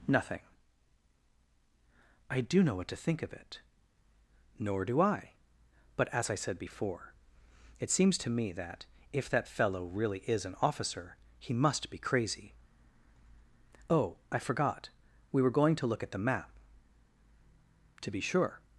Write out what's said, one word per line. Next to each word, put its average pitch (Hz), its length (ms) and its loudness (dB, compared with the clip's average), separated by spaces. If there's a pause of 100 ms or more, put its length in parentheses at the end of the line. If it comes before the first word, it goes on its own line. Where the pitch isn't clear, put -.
"Nothing. 120 340 0 (1900)
I 131 120 0
do 175 220 4
know 131 120 4
what 90 140 -4
to 113 60 -4
think 160 260 -2
of - 120 -6
it." - 280 -18 (960)
"Nor 98 280 0
do 120 160 2
I, 196 320 0 (640)
but 131 140 2
as 123 200 -2
I 110 60 0
said 92 220 -4
before, - 560 -6 (680)
it 113 100 -4
seems 185 300 4
to - 100 -4
me 117 240 0
that, 87 320 -8 (260)
if 139 180 -4
that 120 180 2
fellow 95 380 0
really 98 340 0
is 104 260 0
an 90 160 -8
officer, - 560 -2 (220)
he - 140 -4
must 135 360 2
be - 80 -10
crazy. 107 580 -2 (1300)
Oh, 135 300 2 (120)
I 127 80 -2
forgot, - 520 -2 (420)
we 135 100 4
were 127 80 6
going 147 260 4
to 147 100 -4
look 110 180 -4
at - 80 -10
the 101 60 -6
map." 110 340 -2 (1500)
"To 104 100 -6
be 101 80 -6
sure. - 420 -2 (160)